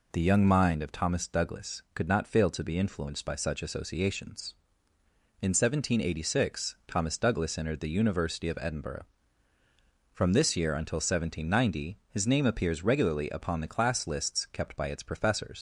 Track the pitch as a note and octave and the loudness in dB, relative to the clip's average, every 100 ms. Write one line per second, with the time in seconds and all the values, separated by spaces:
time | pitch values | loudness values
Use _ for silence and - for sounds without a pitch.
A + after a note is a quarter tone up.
0 | _ F2+ E2+ G2+ G2 F#2+ F#2 D#2+ D2 - | _ 0 4 6 8 8 6 2 -4 -2
1 | F2 F2 - E2+ E2 - - - _ - | 0 0 0 0 0 -4 -10 -12 _ -4
2 | E2 F#2 - A2+ F#2 - D#2+ E2 G2 - | 2 2 4 4 4 2 -2 0 0 -2
3 | C#2+ D2 - C#2+ D#2 D2 - - - D#2 | -8 -6 -6 -4 -4 -4 -6 -6 -6 -2
4 | G2 - - - - - _ _ _ _ | -2 -2 -10 -12 -14 -16 _ _ _ _
5 | _ _ _ _ G2 F2+ A#2+ D3 - A#2 | _ _ _ _ 0 2 2 0 0 2
6 | F2 D#2+ - C#3 F#2 - - - - F2+ | 2 -2 0 0 0 -2 -10 -10 -4 -2
7 | D#2+ - A#2 F#2 D#2+ - D#2+ D2+ D#2 F2+ | -2 0 0 2 -2 -4 -4 -4 -2 2
8 | A2+ F2 E2 - E2 D#2+ D#2+ D2+ C#2 - | 2 2 -2 -2 -4 -4 -4 -6 -8 -10
9 | - _ _ _ _ _ _ _ _ _ | -14 _ _ _ _ _ _ _ _ _
10 | _ - F2+ G#2+ D#3+ F#2 D#2+ D2 D#2+ D#2+ | _ 0 4 4 4 2 0 0 -2 -4
11 | - F2+ E2 - D#2+ G#2+ B2 D#2 D2 - | 0 0 -2 -4 0 2 2 0 -6 -10
12 | _ - G2+ C#3 C3 - F2+ D#2 F#2+ C#3+ | _ -4 0 2 2 0 -2 0 0 2
13 | G2+ D2+ D2+ E2+ - E2 D#2 - A#2+ B2 | 2 0 -4 -6 -4 -4 -4 0 0 0
14 | - D2 - - - - D2+ - D2 C#2+ | -4 -4 -4 -6 -6 -6 -6 -4 -6 -6
15 | - - A2 G#2 - - | -8 0 0 0 -6 -12